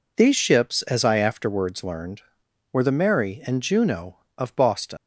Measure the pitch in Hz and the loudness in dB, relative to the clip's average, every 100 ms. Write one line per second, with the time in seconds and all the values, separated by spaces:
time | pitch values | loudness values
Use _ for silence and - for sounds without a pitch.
0 | _ - 247 269 - 127 120 - - 120 | _ 4 4 4 4 2 2 -6 -4 0
1 | 123 110 104 - 110 101 92 92 95 82 | 2 2 0 -2 -4 -2 -4 -4 -8 -8
2 | 85 101 _ _ _ _ _ 131 127 139 | -10 -12 _ _ _ _ _ -2 0 0
3 | 196 185 98 107 147 127 - 208 226 90 | 0 0 -2 -6 -6 -4 0 0 0 -2
4 | 90 _ _ - 127 - 123 101 - 135 | -8 _ _ -8 -8 2 2 0 -10 -14